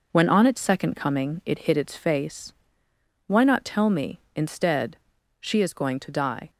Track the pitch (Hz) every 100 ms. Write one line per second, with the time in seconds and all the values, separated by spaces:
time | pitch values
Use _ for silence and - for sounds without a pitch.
0 | _ 170 170 185 247 269 - 190 160 -
1 | 147 139 135 165 - 147 - 147 139 -
2 | 175 147 151 - - _ _ _ _ _
3 | _ _ - 208 269 262 - - 214 175
4 | 135 - _ - 156 - 180 143 120 -
5 | _ _ _ _ - 214 180 - 139 131
6 | - 147 139 110 -